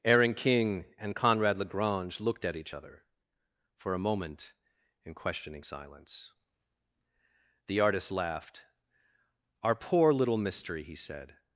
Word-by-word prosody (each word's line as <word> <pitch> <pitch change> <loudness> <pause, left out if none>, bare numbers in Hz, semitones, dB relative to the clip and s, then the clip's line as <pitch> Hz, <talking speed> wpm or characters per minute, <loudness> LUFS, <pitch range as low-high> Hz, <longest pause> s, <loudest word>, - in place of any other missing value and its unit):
Aaron 120 0 +7
King 110 -8 +1
and 100 -1 -7
Conrad 110 -4 +4
Lagrange 95 -2 -2
looked 115 +2 -2
at 85 - -2
each 80 -1 -10
other, - - -15 0.7
for 95 - -4
a 90 - -2
moment, 95 -7 -4 0.5
in 80 - -14
questioning 75 -1 -6
silence. 70 +1 -8 1.3
The 100 +2 +1
artist 100 -3 +3
laughed. 85 -4 -5 1.0
"Our 115 +1 +4
poor 165 0 +5
little 130 -4 +2
mystery," 95 -6 -2
he - - -15
said. - - -5
100 Hz, 125 wpm, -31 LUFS, 85-115 Hz, 1.3 s, Aaron